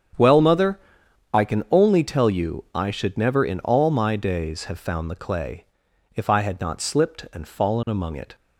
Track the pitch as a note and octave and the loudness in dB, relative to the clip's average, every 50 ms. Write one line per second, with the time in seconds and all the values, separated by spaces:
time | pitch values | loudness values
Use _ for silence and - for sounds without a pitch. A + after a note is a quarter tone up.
0 | _ _ - - A#2+ B2+ C#3+ D#3 D#3 D#3+ E3+ E3 F#3+ G3 G3 - _ _ _ _ | _ _ 0 4 6 6 8 8 6 6 4 4 2 -2 -2 -6 _ _ _ _
1 | _ _ _ _ _ _ - G#2+ G#2+ - A2+ G#2+ - _ D#3+ F3+ G3+ G#3+ G3+ F3 | _ _ _ _ _ _ 0 0 2 2 0 -2 0 _ 4 4 4 6 4 2
2 | D3+ - - C#3 B2 A2 G2 F2+ E2+ D#2+ D2+ - - _ - F2 F#2+ G2+ G2+ - | 0 0 0 2 2 2 2 0 -2 -4 -6 -10 -14 _ -6 -4 -4 -4 -4 -4
3 | - G2 - G#2 A2 B2 C3 C#3 - - F#2 F2+ - - A#2+ C3+ D3+ D#3+ D#3 A#2+ | -6 -4 -2 -2 -2 0 0 0 -2 -2 -4 -6 -2 0 0 2 2 0 0 0
4 | G#2+ G#2+ A2 G#2+ G2+ G2 F2+ E2+ D#2+ D#2 D#2+ - - - G2 - - - F2 E2 | 0 -2 -2 -2 -2 -4 -2 -2 -4 -6 -8 -10 -10 -10 -12 -8 -6 -6 -6 -4
5 | E2 D#2+ D#2+ _ - - G2 E2+ D2 A#1+ C2 - _ _ _ _ _ _ _ _ | -6 -8 -10 _ -8 -6 -6 -6 -6 -8 -10 -14 _ _ _ _ _ _ _ _
6 | _ _ _ - G#2 - G#2 G#2 G#2 G2+ F#2+ F#2 F#2 E2 - - - - - C#3+ | _ _ _ -6 0 2 2 2 2 -2 -6 -6 -6 -6 -6 -6 -8 -2 0 0
7 | D#3+ D#3+ - - - - - F2 D2+ - - - G#2 G2 A2 A#2 A#2 A2+ G#2+ G2 | 0 0 -4 -18 -20 -16 -14 -16 -16 -16 -4 -2 -2 0 0 -2 -2 -4 -4 -4
8 | F2 D#2+ D#2 C2+ - _ - _ _ _ _ | -4 -4 -6 -10 -12 _ -18 _ _ _ _